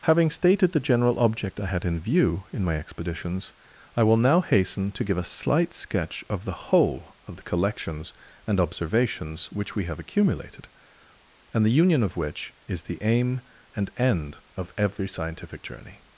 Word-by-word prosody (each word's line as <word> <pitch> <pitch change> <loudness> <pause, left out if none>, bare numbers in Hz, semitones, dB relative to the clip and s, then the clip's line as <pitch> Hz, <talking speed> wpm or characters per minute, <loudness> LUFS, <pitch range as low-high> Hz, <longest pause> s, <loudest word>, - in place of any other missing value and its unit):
Having 160 0 +5
stated 185 +2 +4
the 160 - +2
general 120 -3 +3
object 110 -4 +1
I 100 - -3
had 90 -2 -2
in 85 -2 -1
view 85 +3 +1
in 100 - -2
my 80 -3 0
expeditions, 85 +4 -6 0.5
I 115 - +5
will 110 +1 +6
now 130 +9 +5
hasten 100 - +1
to - - -2
give 100 -3 -1
a 90 - -2
slight - - +1
sketch - - -2
of - - -4
the - - -7
whole - - +2
of - - -10
the - - -16
collections 90 -4 -2 0.3
and 100 -4 +2
observations 85 -1 -1
which 105 0 -5
we 100 -4 -1
have 80 -3 -6
accumulated, 205 -5 -1 0.8
and 110 -1 +3
the 115 +5 +4
union 165 -4 +5
of 100 -5 -1
which 75 -3 -5
is - - -4
the - - -7
aim 125 +3 +2 0.3
and 100 -2 -2
end 85 - 0 0.2
of 90 -1 -7
every 100 -1 0
scientific 85 -3 -6
journey. - - -12
100 Hz, 175 wpm, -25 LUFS, 85-125 Hz, 0.8 s, will